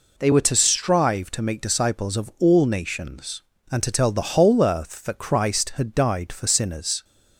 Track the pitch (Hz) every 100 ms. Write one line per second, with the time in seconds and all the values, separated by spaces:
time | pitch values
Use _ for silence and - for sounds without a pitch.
0 | _ _ 139 143 - 120 - - - 180
1 | 139 101 92 - 110 110 104 - 120 110
2 | 98 104 110 _ 170 175 135 101 87 -
3 | 80 64 - - _ _ _ 123 - -
4 | 123 104 - - 185 240 123 82 78 -
5 | - - - 131 107 - - - 117 139
6 | 131 92 87 - 120 - 104 78 - -
7 | _ _ _